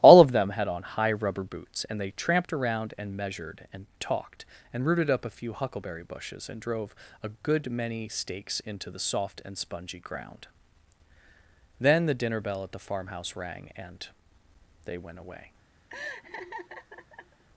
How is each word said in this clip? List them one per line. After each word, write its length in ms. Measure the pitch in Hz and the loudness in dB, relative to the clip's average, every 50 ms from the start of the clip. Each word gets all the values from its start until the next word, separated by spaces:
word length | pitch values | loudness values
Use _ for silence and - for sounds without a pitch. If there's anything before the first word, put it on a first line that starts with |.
All 180 | - 135 170 180 | 12 12 12 12
of 120 | 160 131 | 12 10
them 200 | 120 110 98 98 | 6 2 2 2
had 160 | 98 113 104 | 0 -2 -2
on 160 | 98 87 87 - | -2 -2 -6 -8
high 280 | - - - 110 110 | -6 -2 0 2 2
rubber 320 | 107 104 110 98 95 98 95 | 2 2 0 -2 -2 -2 -8
boots, 420 | 90 - 82 87 - - - - - | -8 -10 -12 -12 -10 -10 -10 -8 -6
and 100 | 110 104 | -6 -6
they 120 | 101 98 | -6 -6
tramped 420 | - - - - 170 180 175 - 170 | -6 -4 0 2 2 2 0 -2 -4
around 400 | 143 131 120 113 110 110 110 - | -2 -2 -2 -2 -2 -4 -6 -8
and 200 | - 104 101 98 | -10 -8 -8 -6
measured 500 | 98 101 95 95 - 82 78 80 - - - | -6 -6 -6 -6 -8 -10 -12 -12 -14 -16 -16
and 140 | - 98 98 _ _ _ | -16 -16 -16 _ _ _
talked, 460 | - - 131 - - - - - - - - - - - - | -4 -4 -4 -4 -4 -10 -18 -20 -20 -20 -20 -20 -20 -10 -8
and 120 | 120 127 | -2 0
rooted 240 | 151 170 170 165 143 | 0 2 2 2 2
up 160 | 135 120 - | 0 0 -2
a 40 | 117 | -8
few 240 | - - 120 117 104 | -10 -8 -10 -10 -6
huckleberry 500 | - 135 131 - 104 95 95 85 82 87 | -6 -8 -6 -6 -8 -8 -8 -10 -12 -12
bushes, 460 | - - - - - - - - - | -12 -14 -12 -12 -12 -12 -12 -12 -12
and 100 | 107 113 | -12 -10
drove 340 | - 117 113 110 107 104 - - - - - - | -6 -6 -4 -4 -6 -10 -12 -20 -20 -20 -16 -12
a 80 | - 107 | -12 -12
good 420 | 107 _ - 151 156 156 143 127 | -10 _ -2 0 0 0 -2 -4
many 360 | 120 120 117 117 113 113 110 | -4 -4 -4 -4 -6 -8 -8
stakes 540 | 107 - - - - 92 98 98 - - - | -8 -8 -10 -8 -8 -10 -10 -8 -8 -10 -8
into 280 | - 110 101 95 - - | -8 -8 -10 -10 -10 -12
the 100 | 95 95 | -10 -8
soft 420 | - - - 107 98 98 - - - | -6 -4 -2 -2 -4 -4 -8 -14 -14
and 120 | 98 98 | -12 -12
spongy 420 | - - - 101 87 90 90 - 87 | -12 -10 -10 -10 -10 -10 -12 -14 -14
ground. 480 | - 87 87 69 57 52 - - - - _ - - _ _ - _ _ _ _ - _ - - - - - - - - - _ - _ - - | -12 -10 -10 -10 -10 -14 -16 -18 -20 -20 _ -20 -20 _ _ -20 _ _ _ _ -20 _ -20 -20 -20 -20 -20 -20 -20 -20 -20 _ -20 _ -12 2
Then 260 | 120 139 151 170 170 | 4 4 4 6 4
the 100 | 160 135 | 0 0
dinner 240 | 120 123 117 113 110 | 0 0 -2 -2 -2
bell 240 | 98 104 98 98 95 | -2 -4 -4 -4 -6
at 80 | 92 | -8
the 80 | - 98 | -12 -16
farmhouse 560 | - - 101 95 92 92 98 87 90 - - | -8 -6 -6 -6 -6 -8 -10 -10 -10 -10 -10
rang 340 | 92 90 87 - 95 95 - - | -10 -10 -10 -10 -12 -16 -16 -16
and, 320 | - 95 87 90 - - - - _ _ _ _ - _ - - - - - - _ - | -16 -16 -16 -14 -16 -18 -18 -18 _ _ _ _ -20 _ -20 -20 -20 -20 -20 -20 _ -12
they 120 | - 87 | -10 -10
went 220 | 90 80 82 82 90 | -10 -10 -14 -16 -16
away. 320 | 87 90 - - - - _ - _ _ _ _ _ _ - - 880 - - 988 - - - - 370 349 453 466 349 - - - - _ 415 - - _ - - 349 _ - _ _ _ - | -16 -16 -16 -16 -18 -20 _ -20 _ _ _ _ _ _ -14 -12 -10 -12 -12 -14 -16 -16 -16 -16 -14 -12 -12 -14 -14 -14 -18 -20 -18 _ -20 -20 -20 _ -20 -20 -20 _ -20 _ _ _ -20